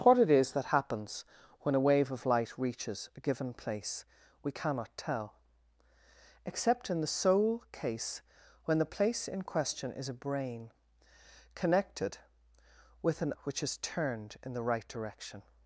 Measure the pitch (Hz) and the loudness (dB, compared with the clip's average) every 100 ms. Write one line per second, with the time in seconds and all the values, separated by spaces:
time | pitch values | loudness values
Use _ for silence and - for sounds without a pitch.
0 | 247 247 190 139 131 143 - 143 - 110 | 8 8 8 8 6 0 2 0 0 -6
1 | 107 - - - - _ 151 135 139 143 | -6 -12 -16 -20 -20 _ 0 4 4 4
2 | 135 127 131 120 117 - 127 120 - 101 | 2 -2 2 2 0 -2 -4 -4 -8 -8
3 | - - 143 131 131 120 - 107 - - | -12 -6 -4 -2 -6 -6 -6 -6 -8 -12
4 | - _ - _ 147 - 156 135 110 - | -14 _ -20 _ -8 -4 -2 -2 -6 -10
5 | - 123 107 _ _ _ _ _ _ _ | -4 -4 -6 _ _ _ _ _ _ _
6 | _ - - _ - - - 240 - 170 | _ -20 -20 _ -10 -2 0 0 0 -2
7 | 156 - 190 190 220 233 - - 139 113 | -2 0 4 4 4 0 -8 -6 -4 -4
8 | - - _ _ - _ - 156 156 - | -6 -10 _ _ -20 _ -2 0 0 0
9 | 208 233 - 196 185 165 139 - 127 - | 0 0 -6 -8 -4 -2 -2 -4 -8 -6
10 | 131 123 143 139 131 117 117 _ _ _ | -8 -6 -4 -4 -4 -8 -12 _ _ _
11 | _ - - - - - 175 180 196 - | _ -20 -20 -20 -20 -4 2 2 0 -6
12 | 98 - _ _ _ _ _ - - - | -6 -6 _ _ _ _ _ -20 -20 -2
13 | 165 156 156 - - - 143 - - - | -2 0 -4 -2 -6 -4 -6 -6 -8 -4
14 | 147 113 107 - - 123 117 117 - 120 | -2 -4 -8 -12 -8 -4 0 -2 -2 -8
15 | 110 - - 101 - _ | -8 -10 -14 -14 -18 _